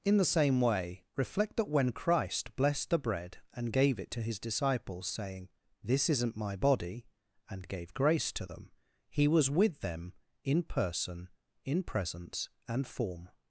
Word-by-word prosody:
In 205 +1 +5
the 195 - +5
same 145 -7 +4
way, 95 -6 0
reflect 200 - -1
that 225 - +1
when 140 -4 +3
Christ 170 +8 0
blessed 145 +1 +1
the 170 - +4
bread 100 - -4 0.2
and 120 -2 -4
gave 135 -4 +4
it - - -8
to 120 - -3
his 110 -2 -3
disciples 115 -5 -1
saying,' 95 -4 -5 0.3
This 135 +6 +3
isn't 120 -6 +2
my 105 -2 -3
body,' 120 -1 +1 0.4
and 95 -1 -9
gave 85 -2 -8
grace 150 +4 +3
to - - -4
them, 80 -3 -14 0.4
he 145 0 +3
was 150 -3 +5
with 170 +1 +3
them 85 +2 -6 0.3
in 150 +6 +2
person, 90 - -2 0.4
in 165 +8 0
presence, 85 - -4 0.2
and 125 +3 -2
form. 90 -9 -5
120 Hz, 165 wpm, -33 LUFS, 95-145 Hz, 0.4 s, In